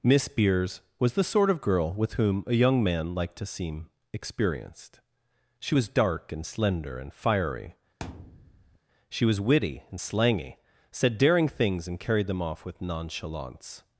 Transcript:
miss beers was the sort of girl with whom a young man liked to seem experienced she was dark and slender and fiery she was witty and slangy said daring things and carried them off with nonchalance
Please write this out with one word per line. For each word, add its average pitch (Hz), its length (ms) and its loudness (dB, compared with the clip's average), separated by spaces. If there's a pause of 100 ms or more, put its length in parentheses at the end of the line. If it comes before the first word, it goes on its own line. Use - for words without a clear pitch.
miss 135 240 6
beers 92 540 2 (160)
was 123 160 2
the 196 100 0
sort 202 280 2
of 165 100 -2
girl 90 320 0
with 107 200 -2
whom 98 340 0
a 120 80 0
young 123 280 4
man 85 300 0
liked 87 220 -4
to - 100 -8
seem 78 460 -8 (220)
experienced 82 880 -4 (600)
she - 160 -2
was 131 160 2
dark 95 420 0
and 78 140 -6
slender 80 560 -2
and 69 120 -10
fiery 78 640 -2 (1400)
she - 160 -2
was 107 160 2
witty 104 480 0
and 95 100 -10
slangy 101 600 0 (340)
said 120 260 0
daring 160 300 4
things 95 400 0
and 87 140 -8
carried 107 260 0
them 92 160 -2
off 80 220 -6
with 92 160 -12
nonchalance 80 1040 -8 (160)